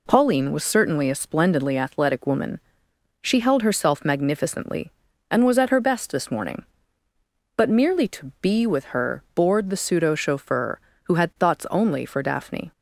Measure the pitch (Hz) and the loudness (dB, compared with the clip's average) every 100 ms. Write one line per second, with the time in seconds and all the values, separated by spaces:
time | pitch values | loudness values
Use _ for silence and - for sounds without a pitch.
0 | - 247 285 139 139 147 - 214 - 151 | 4 4 4 2 0 -4 0 2 2 0
1 | 135 139 - 156 180 151 139 135 131 - | -2 -4 -4 2 2 2 0 -2 -4 0
2 | 143 131 - 139 - - _ _ _ _ | 0 0 -2 -4 -4 -10 _ _ _ _
3 | _ _ - 254 240 269 214 196 160 147 | _ _ -2 0 2 2 2 2 0 0
4 | 156 143 139 151 131 - - - - _ | -2 0 -2 -2 -4 -4 -8 -8 -10 _
5 | _ _ _ 220 247 247 262 262 254 247 | _ _ _ 2 4 2 2 2 0 -4
6 | - 135 - 110 85 - - _ _ _ | -4 -8 -4 -6 -6 -10 -16 _ _ _
7 | _ _ _ _ _ - 226 226 294 370 | _ _ _ _ _ 0 2 4 2 2
8 | 233 - 139 _ 185 214 233 143 - 123 | -2 -4 -16 _ -2 0 0 -2 -2 -4
9 | 123 123 _ - 175 208 190 190 - 175 | -4 -6 _ 0 2 2 -2 -6 -2 0
10 | 160 151 - 139 - 127 117 - _ _ | 0 0 -2 -4 -2 -4 -2 -8 _ _
11 | - 170 175 _ 180 160 - 180 220 139 | -2 0 0 _ 0 0 -4 0 0 -2
12 | 123 139 139 135 - - 165 _ | -4 -4 -4 -4 -6 -10 -10 _